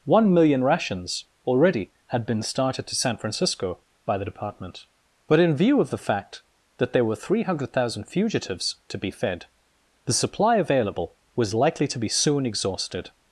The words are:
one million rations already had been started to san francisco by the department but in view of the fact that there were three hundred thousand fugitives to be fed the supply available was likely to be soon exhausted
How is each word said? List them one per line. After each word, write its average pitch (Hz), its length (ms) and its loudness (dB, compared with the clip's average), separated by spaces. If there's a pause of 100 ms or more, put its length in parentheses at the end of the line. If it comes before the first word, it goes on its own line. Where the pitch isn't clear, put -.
one 190 280 6
million 151 300 6
rations 101 600 -2 (200)
already 131 460 2 (160)
had 117 180 -4
been 110 160 -2
started 131 460 -4
to - 80 -10
san 117 220 -2
francisco 107 640 -4 (260)
by 104 120 0
the 98 80 -4
department 101 600 -12 (420)
but 156 140 6
in 170 160 4
view 233 240 4
of 160 100 0
the 110 60 -4
fact - 460 -4 (340)
that - 160 -2
there 123 120 4
were 110 120 0
three - 280 -2
hundred 143 300 -4
thousand 117 300 -2
fugitives 170 720 -4 (140)
to - 100 -10
be 101 100 -4
fed 90 360 -4 (600)
the 127 80 -2
supply 214 440 0
available 117 580 0 (200)
was 107 200 0
likely 143 320 2
to 135 120 -6
be 107 80 -4
soon 143 380 0
exhausted 95 640 -6 (220)